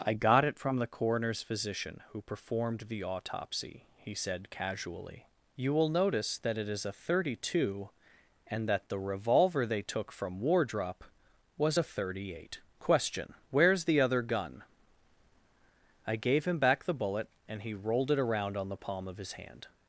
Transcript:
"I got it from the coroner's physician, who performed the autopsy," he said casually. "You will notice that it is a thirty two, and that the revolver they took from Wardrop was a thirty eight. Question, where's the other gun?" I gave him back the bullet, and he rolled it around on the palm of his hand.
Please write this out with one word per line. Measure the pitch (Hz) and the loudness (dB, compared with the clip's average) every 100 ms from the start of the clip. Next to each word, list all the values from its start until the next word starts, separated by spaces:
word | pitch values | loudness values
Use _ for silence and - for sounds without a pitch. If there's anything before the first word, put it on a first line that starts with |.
"I | - | 0
got | 110 110 123 143 | 2 6 6 6
it | - | -2
from | 139 127 | -2 0
the | 117 | -2
coroner's | - 113 117 117 110 | 0 0 2 0 -2
physician, | - 107 104 95 - - - | -4 -4 -2 -4 -8 -10 -12
who | 104 | -12
performed | - 107 - 113 117 113 110 | -8 -10 -4 -2 0 -4 -6
the | 110 | -6
autopsy," | 92 92 - - - - - - - _ | -4 -6 -6 -8 -6 -8 -8 -14 -20 _
he | - | -10
said | 101 - 90 95 | -6 -4 -6 -8
casually. | - 95 95 - 87 95 - - _ _ - | -6 -4 -4 -6 -8 -10 -14 -20 _ _ -4
"You | 127 | 0
will | 151 160 | 2 2
notice | 165 196 120 - - | 2 2 0 -2 -4
that | 117 110 | -2 -2
it | 104 | -2
is | 104 101 | -4 -4
a | |
thirty | - - 175 170 113 | -6 -2 0 0 -4
two, | - 175 123 101 98 _ _ - _ _ - | -2 0 0 -2 -10 _ _ -20 _ _ -6
and | 110 110 | -4 0
that | 101 _ | 0 _
the | 98 | -4
revolver | 98 98 110 131 180 160 113 | -2 -4 4 4 4 2 0
they | 110 | 0
took | - 113 101 | -2 -6 -6
from | - 92 92 | -6 -6 -2
Wardrop | 123 180 127 107 90 - - _ _ _ _ - | 2 2 2 -2 -4 -6 -16 _ _ _ _ -2
was | 151 | 2
a | 156 | 2
thirty | 156 - 95 95 98 | 0 -2 -2 -4 -6
eight. | 82 - - _ _ | -8 -12 -16 _ _
Question, | - 156 - - - - _ | 4 4 4 -6 -8 -14 _
where's | 135 175 190 | 6 6 6
the | 165 151 | 4 4
other | 127 127 | 6 2
gun?" | 117 110 82 67 - _ _ _ _ _ _ _ _ _ _ _ _ _ | 2 -2 -2 -12 -20 _ _ _ _ _ _ _ _ _ _ _ _ _
I | - 113 | -4 0
gave | 123 147 | 2 2
him | 180 170 | 2 2
back | 131 139 | 4 4
the | - | 0
bullet, | 143 101 101 110 _ - | 0 0 0 -4 _ -10
and | 107 | -8
he | 113 | -6
rolled | 104 107 120 131 | -4 0 2 4
it | 139 | 2
around | 120 107 101 101 | 2 0 0 -2
on | 98 | -4
the | |
palm | 98 - 95 95 | -6 -6 -4 -6
of | |
his | 95 95 | -8 -10
hand. | - - - - _ | -10 -14 -16 -20 _